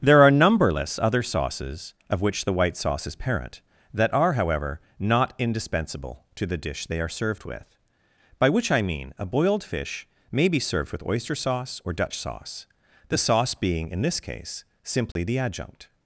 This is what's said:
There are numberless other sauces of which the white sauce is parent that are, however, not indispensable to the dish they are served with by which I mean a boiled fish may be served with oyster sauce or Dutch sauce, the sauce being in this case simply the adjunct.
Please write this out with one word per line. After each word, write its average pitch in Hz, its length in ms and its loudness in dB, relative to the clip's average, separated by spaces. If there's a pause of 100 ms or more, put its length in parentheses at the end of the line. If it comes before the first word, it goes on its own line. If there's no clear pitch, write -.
There 147 200 10
are 139 80 10
numberless 139 640 4
other 113 240 2
sauces 69 720 -4 (160)
of 90 120 0
which 101 240 0
the 98 80 0
white 90 220 2
sauce 71 300 -2
is 73 100 -8
parent 82 460 -6 (320)
that 110 180 2
are, 165 220 2
however, 78 480 -2 (160)
not 117 400 2
indispensable 82 960 -4
to 101 140 -4
the 87 100 -2
dish 76 300 -8
they 82 120 -4
are 82 100 -2
served 110 360 -4
with - 320 -12 (640)
by 131 100 6
which 214 220 2
I 131 100 2
mean 73 380 -4
a 95 80 -4
boiled 185 360 0
fish - 440 -8 (240)
may 147 160 2
be 170 120 2
served 76 320 -2
with - 160 -8
oyster 120 280 -2
sauce 127 500 -6
or 90 80 -4
Dutch 90 240 -4
sauce, - 480 -10 (440)
the 160 80 0
sauce 120 360 2
being 82 360 -2
in 90 120 -4
this 160 180 -2
case - 440 -12 (200)
simply 110 400 -2
the 117 140 -2
adjunct. - 540 -6 (140)